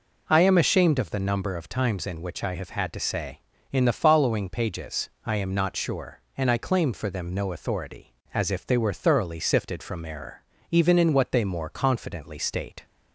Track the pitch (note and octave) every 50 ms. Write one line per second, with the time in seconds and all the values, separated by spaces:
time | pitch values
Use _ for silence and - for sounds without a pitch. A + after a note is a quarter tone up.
0 | _ _ _ _ _ - D#3 D#3+ F3+ F#3+ F#3+ F3+ - - - F#3+ F3+ E3+ D3 B2+
1 | G#2 - - G2+ G2 G2 G2+ G2 F#2 G2 F#2 E2+ E2+ - - B2+ C3 A#2+ G#2+ F#2
2 | - G2 F2 D#2+ E2+ F2+ - - - F#2+ F2 E2+ F#2+ - - G#2 F#2+ F2 - F2+
3 | - - - F2 D#2 C#2 C#2 - _ _ _ _ _ _ - C3+ B2+ B2 A2+ -
4 | - D#3 D#3 D#3 C#3+ B2 A2+ G#2+ G2 F#2 - - A#2 A2 - F#2 D2 A1+ - -
5 | - - _ _ _ A#2 A2 G#2 G2 F#2+ F#2+ G2 F#2+ F#2+ - - - - G#2 E2
6 | C#2+ - - _ _ _ _ - C3+ B2+ A#2+ A#2 - - F#3 F#3 E3+ C3+ G#2 -
7 | - G2+ F2+ F#2 F2 F2 F2+ G2 G2+ F#2+ F2 - - - A2 F#2 D#2 C#2+ - -
8 | - _ _ _ _ _ - A2 G2 - G2+ F2+ - - B2+ B2 A2+ G#2 F#2 -
9 | - E3+ D3+ B2 G2 E2+ E2 E2 - - - B2+ - - F#2+ D#2+ - - F#2+ E2+
10 | D#2+ D#2+ D#2 D2 C#2 A1+ - - _ _ _ _ _ _ E3+ E3+ D#3 E3+ F3 F3
11 | E3+ E3 D3 C3+ B2+ _ - B2 G#2+ G2 F#2 E2+ D#2+ D2+ _ - - C3+ B2+ -
12 | - - E2+ D#2+ D2 D#2 D#2 D2 - - - F2+ D2+ - - - - _ _ _
13 | _ _